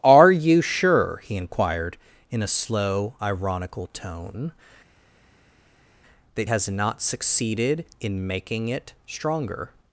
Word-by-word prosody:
"Are 145 +7 +12
you 165 -1 +5
sure," 185 +1 +2
he 105 - -6
inquired 85 -1 -3 0.3
in 120 -2 -3
a 105 - -2
slow, 100 +1 -1
ironical 95 -3 -4
tone, 100 - -10 1.8
"that 110 0 -4
has 110 -3 0
not 100 +1 -3
succeeded 120 +9 0
in 95 -4 -5
making 110 +4 -4
it 125 - -6
stronger?" 155 -3 -5
110 Hz, 110 wpm, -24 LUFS, 95-135 Hz, 1.8 s, Are